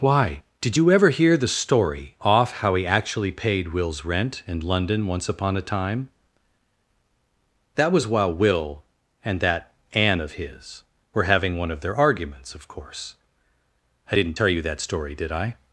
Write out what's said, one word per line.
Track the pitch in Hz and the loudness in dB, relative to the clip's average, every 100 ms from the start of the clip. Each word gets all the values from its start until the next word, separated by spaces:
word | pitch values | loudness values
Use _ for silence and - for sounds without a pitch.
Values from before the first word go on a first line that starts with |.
Why, | 135 143 104 71 _ _ | 4 2 0 -4 _ _
did | 123 151 | -2 2
you | 165 | 4
ever | 190 190 | 6 4
hear | 139 165 | 4 4
the | 165 123 | 4 0
story | - - 127 87 71 71 _ | -2 2 2 2 -4 -12 _
off | 104 110 123 - | 4 4 4 0
how | 104 | 0
he | 92 90 | 0 2
actually | 101 - - 98 | 0 0 -4 -4
paid | - 113 98 82 | -2 -2 0 -2
Will's | 87 85 76 | -2 -2 -4
rent | 82 87 123 - - | -2 -2 -2 -6 -8
in | 85 | -6
London | 82 92 90 107 101 | 0 0 0 -2 -2
once | 90 - | -4 -4
upon | 98 98 95 | -4 -2 -2
a | |
time? | 92 101 95 117 135 _ _ _ _ _ _ _ _ _ _ _ _ _ _ _ _ | -4 -4 -2 -4 -8 _ _ _ _ _ _ _ _ _ _ _ _ _ _ _ _
That | - 156 | 0 2
was | 180 107 | 2 2
while | 110 95 | 0 0
Will | 82 104 87 76 71 _ _ _ _ | 2 2 2 -4 -12 _ _ _ _
and | 110 92 | -6 0
that | 92 85 - _ _ | 0 0 -6 _ _
Anne | 110 107 90 | 2 2 2
of | 76 - | -2 -8
his | 73 69 - - _ _ _ | -12 -12 -20 -20 _ _ _
were | 110 | -2
having | 95 95 92 87 | 2 2 2 -2
one | 85 | -4
of | 78 | -4
their | 87 117 | -6 2
arguments, | 147 113 78 69 - | 2 2 -6 -12 -18
of | - - | -18 -16
course. | - 76 - - - _ _ _ _ _ _ _ _ - | -16 -14 -14 -16 -18 _ _ _ _ _ _ _ _ -2
I | |
didn't | 104 85 | 0 0
tell | 80 104 | 0 0
you | 85 | 0
that | 80 76 | -2 -6
story, | - 87 73 | -6 -6 -6
did | 73 80 | -8 -6
I?" | 80 110 117 _ | -4 -6 -8 _